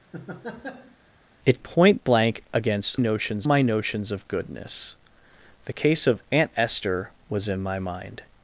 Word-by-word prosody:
It - - +3
point 185 +4 +4
blank 115 -3 +2
against 105 -3 +1
notions 110 0 -1
my 145 -1 +4
notions 110 -4 -1
of 100 -2 -8
goodness. - - -5 0.7
The - - -9
case 150 0 +2
of 120 -6 +2
Aunt - - +3
Esther 95 +3 +1 0.2
was 105 0 -1
in 95 -1 -4
my 95 0 -5
mind. 90 -1 -9
110 Hz, 130 wpm, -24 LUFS, 100-125 Hz, 0.7 s, point